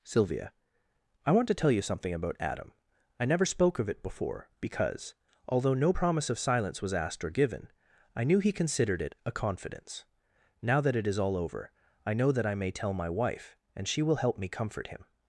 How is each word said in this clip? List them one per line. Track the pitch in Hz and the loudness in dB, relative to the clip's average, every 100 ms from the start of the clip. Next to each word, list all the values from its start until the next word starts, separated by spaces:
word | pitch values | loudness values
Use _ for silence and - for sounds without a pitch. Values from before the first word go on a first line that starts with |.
Sylvia, | - 117 95 64 - _ _ _ _ _ _ _ - | 2 2 4 0 -6 _ _ _ _ _ _ _ 2
I | |
want | 202 247 | 4 4
to | |
tell | 202 156 | 2 4
you | 110 | 2
something | - 95 90 | 0 -4 -2
about | 85 85 - | -2 -2 -2
Adam. | 82 - - _ _ _ _ _ | -4 -4 -10 _ _ _ _ _
I | |
never | 123 175 | 0 2
spoke | 185 - 180 - | 2 4 2 4
of | 101 | -4
it | - | -4
before, | 92 - 69 50 - _ | -8 -4 -4 -6 -12 _
because, | - - 95 - - - _ _ - | -6 0 -2 -2 -12 -18 _ _ -2
although | 123 135 | 0 2
no | 131 156 | 4 2
promise | 185 175 160 143 | 4 2 0 -2
of | 117 | -2
silence | - 123 95 - | 0 0 0 -4
was | 98 | -2
asked | 92 80 - | -2 -2 -4
or | 80 | -4
given, | 87 139 87 - _ _ _ _ | 0 0 0 -12 _ _ _ _
I | - | -4
knew | 120 196 | 2 4
he | 202 | 2
considered | - 160 - 107 87 | 0 -2 0 0 0
it | 76 - | -4 -6
a | - | -8
confidence. | - 107 90 - - - - - _ _ _ _ _ | -4 -4 -4 -8 -12 -14 -16 -16 _ _ _ _ _
Now | 117 143 | 0 2
that | 143 | 4
it | 123 104 | 2 0
is | 98 | 2
all | 98 | 0
over, | 92 82 52 - _ _ _ | 0 -2 -6 -10 _ _ _
I | - | -4
know | 110 135 | 2 2
that | 131 | 2
I | 107 | 0
may | 101 95 | -2 -4
tell | - 104 | -2 -4
my | 95 85 | -2 -2
wife, | 90 120 - - _ _ | -2 -2 -4 -12 _ _
and | - 87 | -10 -4
she | - | -2
will | 151 156 | 0 2
help | 123 - | 2 0
me | 95 | -6
comfort | - 107 - - | -4 -6 -6 -10
him." | - - _ | -12 -16 _